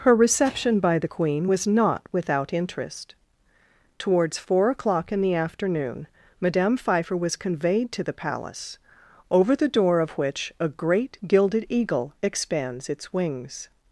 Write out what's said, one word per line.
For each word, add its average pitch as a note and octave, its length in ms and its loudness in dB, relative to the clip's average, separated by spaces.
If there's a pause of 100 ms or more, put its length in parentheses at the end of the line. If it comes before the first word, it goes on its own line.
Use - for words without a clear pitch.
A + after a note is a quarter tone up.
Her B3 140 8
reception A#3 640 2
by F3 180 2
the D#3+ 100 -2
Queen D#3+ 460 -2
was F#3+ 180 0
not G#3 360 2 (100)
without C#3+ 400 -2
interest. - 640 -6 (840)
Towards E3+ 400 0
four F#3+ 320 2
o'clock F#3+ 400 -2
in G3+ 120 -2
the F#3+ 140 2
afternoon D#3+ 720 -4 (340)
Madame F#3 340 2
Pfeiffer F3+ 400 -2
was E3+ 220 -2
conveyed F#3 560 -2
to G3 100 -6
the D#3 80 -4
palace, - 680 -10 (540)
over F#3+ 240 4
the D4 140 0
door F3+ 320 2
of D#3+ 100 -2
which - 480 -4
a E3 80 0
great E3+ 580 -2
gilded G3 440 4
eagle E3 420 0 (120)
expands C3 680 -4
its - 240 -8
wings. C#3 560 -6 (220)